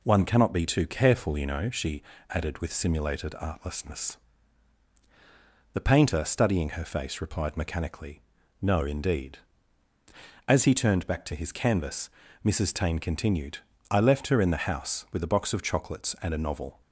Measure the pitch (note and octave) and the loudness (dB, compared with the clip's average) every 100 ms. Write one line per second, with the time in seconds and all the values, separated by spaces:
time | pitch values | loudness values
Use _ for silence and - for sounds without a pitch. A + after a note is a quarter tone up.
0 | A#2 G#2 F2 A#2 A2+ F#2 E2 - D#2+ - | 6 4 6 4 4 2 0 -2 -2 4
1 | C3 A#2+ - D2 C#2+ C#2+ G#2+ - D#2+ C#2+ | 4 4 0 -2 -2 -2 -4 -4 -4 -6
2 | - - _ F2 D#2+ - E2+ - E2+ D#2+ | -12 -20 _ -4 -4 -6 -6 -2 0 0
3 | D2+ D2 D#2 - D#2+ D#2 F2 - - D2 | -2 -4 -6 -8 -8 -8 -10 -10 -12 -10
4 | - - _ _ _ _ _ _ _ _ | -10 -12 _ _ _ _ _ _ _ _
5 | _ _ - - _ _ _ - - C#3 | _ _ -20 -20 _ _ _ -2 4 6
6 | D3 E2 D2+ - G#2+ F#2+ D2+ - D#2 D2 | 6 2 -2 0 2 2 0 -4 -6 -4
7 | C2+ - - - D2+ D#2 D2+ F2 D#2 - | -6 -8 -8 -4 -4 -4 -4 -4 -6 -8
8 | D2 C#2+ _ _ _ _ G2 F2+ C#2+ D2 | -14 -14 _ _ _ _ 0 2 0 -2
9 | F2+ D#2 C2 - _ _ _ _ _ _ | 0 0 -4 -16 _ _ _ _ _ _
10 | _ - - - - C3+ - B2+ A2 F#2+ | _ -20 -20 -16 2 4 6 4 4 2
11 | - F2 - C#2 D#2 - A#2+ G2+ C#2 - | 0 -8 -6 -8 -8 -2 0 0 -2 -8
12 | - _ - - G#2+ - F#2+ - F2 E2 | -14 _ -20 -4 -2 0 -2 0 -2 0
13 | - D#2 A2 F2 C#2+ - _ _ _ G2+ | -2 -2 0 0 -2 -12 _ _ _ 4
14 | A#2 C3+ - B2+ F#2 E2 - D2+ - - | 4 4 2 2 4 2 -2 -4 -6 -10
15 | - F#2+ E2 G2+ - G2+ - - - - | -8 -6 0 0 0 -4 -2 -4 -4 -10
16 | - - E2+ D#2+ D#2 D2 C#2 - _ | -10 -6 -4 -2 -2 -4 -8 -14 _